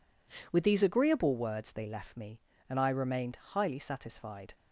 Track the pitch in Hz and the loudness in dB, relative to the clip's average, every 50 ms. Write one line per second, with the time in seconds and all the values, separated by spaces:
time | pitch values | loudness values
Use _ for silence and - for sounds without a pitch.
0 | _ _ _ _ _ _ - - - - - 175 165 208 208 190 202 180 - 233 | _ _ _ _ _ _ -18 -18 -10 0 0 4 4 6 6 6 4 4 6 4
1 | 277 311 320 254 - 147 131 117 120 113 107 110 110 - - - 110 107 110 107 | 4 4 4 4 2 2 2 2 -2 -2 -2 -4 -6 -6 -6 -6 -8 -6 -6 -8
2 | - - - 123 110 104 110 - _ _ _ _ _ _ 135 131 135 135 131 135 | -10 -10 -12 -12 -12 -12 -12 -16 _ _ _ _ _ _ -2 0 2 2 2 0
3 | 131 127 127 127 123 123 123 - - - - 196 208 175 127 139 - - 143 - | 0 0 0 -2 -2 -4 -8 -10 -16 -4 -2 0 0 0 -2 -4 -4 -4 -4 -6
4 | - 110 - - - 110 104 101 98 - - _ _ _ | -6 -8 -8 -8 -8 -10 -10 -10 -12 -14 -18 _ _ _